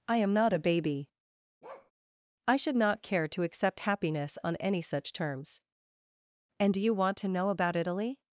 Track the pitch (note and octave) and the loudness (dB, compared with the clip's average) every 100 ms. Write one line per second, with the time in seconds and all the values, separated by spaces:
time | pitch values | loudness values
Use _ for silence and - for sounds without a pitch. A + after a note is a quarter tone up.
0 | - A#3 G3+ G#3 A3+ F3 E3+ E3+ D#3 C#3+ | 0 2 4 4 4 2 2 2 0 -4
1 | C#3+ _ _ _ _ _ - - _ _ | -8 _ _ _ _ _ -18 -18 _ _
2 | _ _ _ _ - C4+ D#4 B3 G#3+ G3+ | _ _ _ _ 0 2 2 2 2 0
3 | - F#3 D#3 - E3+ - F#3+ - - G3+ | -2 -2 -2 -2 -4 0 -2 0 -4 0
4 | E3 D#3 C#3+ - E3+ E3 G3 F#3 D#3+ C#3+ | -2 -2 -4 -4 -4 -2 -2 -2 -2 -4
5 | - - D#3 C3+ D3+ - _ _ _ _ | -6 -6 -6 -6 -10 -16 _ _ _ _
6 | _ _ _ _ _ _ G3+ F#3+ A3 G3+ | _ _ _ _ _ _ 2 4 2 2
7 | F#3+ G3 G3 F#3 G3 G3 F3 E3+ E3+ F#3 | 0 0 -2 0 0 0 0 0 -2 -2
8 | A3+ C4+ _ | -4 -6 _